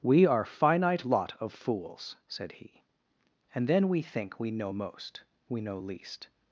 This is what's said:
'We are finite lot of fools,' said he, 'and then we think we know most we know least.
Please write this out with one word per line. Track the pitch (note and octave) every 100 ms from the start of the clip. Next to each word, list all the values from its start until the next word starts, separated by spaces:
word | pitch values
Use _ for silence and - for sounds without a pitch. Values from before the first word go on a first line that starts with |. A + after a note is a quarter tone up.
'We | B2+ D3+
are | F3+ A#2+
finite | G#2 - D3+ E3+ F3+ F3+
lot | B2+ A2+ F2+ -
of | A2
fools,' | - - G#2+ E2+ - - - _
said | - F2
he, | - - _ _ _ _ _ _ _ _
'and | B2+ A#2+
then | F#3 G3
we | F3
think | D#3 - G2 -
we | A2+
know | A2 G2
most | G2 G2 - - - _ _ _
we | A#2+
know | G#2+ G2
least. | G2 F#2 - - - _ _